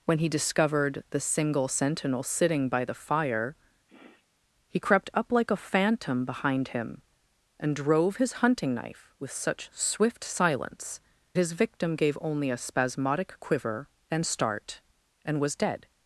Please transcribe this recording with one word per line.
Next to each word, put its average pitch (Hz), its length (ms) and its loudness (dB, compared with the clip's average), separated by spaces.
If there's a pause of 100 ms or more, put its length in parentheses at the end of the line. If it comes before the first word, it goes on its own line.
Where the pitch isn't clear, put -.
When 165 140 4
he 165 100 2
discovered 147 800 2
the 143 80 0
single 143 480 0
sentinel 139 560 0
sitting 147 460 0
by 123 160 0
the 120 80 -8
fire, 135 600 -2 (1120)
he 180 100 -6
crept - 340 2
up - 180 -2
like 233 200 2
a 202 60 4
phantom 190 680 0
behind 135 440 -2
him, - 340 -6 (560)
and 151 180 -2
drove 156 400 2
his - 240 0
hunting 240 340 2
knife - 440 -10
with 139 120 -8
such - 420 -4
swift - 520 0
silence - 760 -2 (360)
his 170 160 2
victim 170 420 0
gave 147 260 2
only 147 280 -2
a 123 80 0
spasmodic 135 840 -2
quiver 120 500 -4 (200)
and 160 160 0
start, - 560 -2 (420)
and 151 160 -2
was 143 160 0
dead. 165 320 -2 (180)